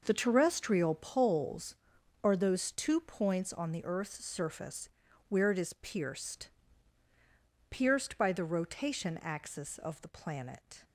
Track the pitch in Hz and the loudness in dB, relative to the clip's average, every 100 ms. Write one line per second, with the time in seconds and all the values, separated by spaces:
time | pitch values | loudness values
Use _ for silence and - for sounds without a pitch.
0 | - 220 247 240 320 - - 190 170 160 | 2 2 6 6 6 2 2 4 4 0
1 | - 262 247 160 135 - - - _ _ | -2 2 4 4 0 -6 -12 -16 _ _
2 | _ _ 208 190 196 185 - - - 320 | _ _ 2 4 4 2 -2 -2 2 2
3 | - - 202 185 190 - 170 165 - 180 | 0 -2 0 0 -4 -4 -4 -4 -4 -4
4 | 202 - - - 160 - - - - _ | -4 -10 -10 -4 -4 -4 -10 -10 -14 _
5 | _ - _ 196 202 185 170 - - 202 | _ -20 _ 2 4 2 -2 -8 -8 -6
6 | 127 139 - - - _ _ _ _ _ | -4 -6 -10 -12 -16 _ _ _ _ _
7 | _ _ _ _ _ _ _ - 262 269 | _ _ _ _ _ _ _ 0 4 4
8 | - - 202 180 165 170 170 - 285 262 | 0 0 2 2 0 0 -2 -4 -4 -2
9 | 180 165 165 151 - - 143 - 160 151 | -4 -6 -6 -8 -8 -10 -10 -8 -8 -8
10 | - - - 139 127 131 _ - - | -16 -12 -8 -8 -8 -14 _ -20 -20